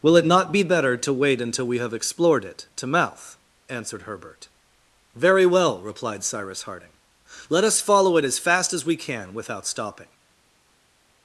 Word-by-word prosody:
"Will 160 Hz, +3 st, +6 dB
it 170 Hz, -, +5 dB
not 180 Hz, +3 st, +4 dB
be 200 Hz, +1 st, +3 dB
better 165 Hz, -9 st, +1 dB
to 140 Hz, +3 st, -2 dB
wait 135 Hz, -1 st, +1 dB
until 120 Hz, +2 st, -4 dB
we 120 Hz, 0 st, -2 dB
have 120 Hz, -1 st, -6 dB
explored 165 Hz, +8 st, +1 dB
it -, -, -15 dB
to -, -, -7 dB
mouth?" -, -, -2 dB, 0.3 s
answered -, -, -10 dB
Herbert. -, -, -16 dB, 0.7 s
"Very 185 Hz, +2 st, +4 dB
well," 180 Hz, -2 st, +3 dB
replied 105 Hz, -1 st, -10 dB
Cyrus 100 Hz, -1 st, -6 dB
Harding. -, -, -16 dB, 0.6 s
"Let 165 Hz, +6 st, +2 dB
us 215 Hz, -1 st, +4 dB
follow 195 Hz, -4 st, +4 dB
it 155 Hz, -, +2 dB
as 130 Hz, -2 st, 0 dB
fast 180 Hz, +1 st, +2 dB
as 175 Hz, -, -3 dB
we 165 Hz, 0 st, -2 dB
can 110 Hz, -, -10 dB
without 115 Hz, -, -10 dB
stopping." -, -, -7 dB
160 Hz, 170 wpm, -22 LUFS, 120-180 Hz, 0.7 s, Will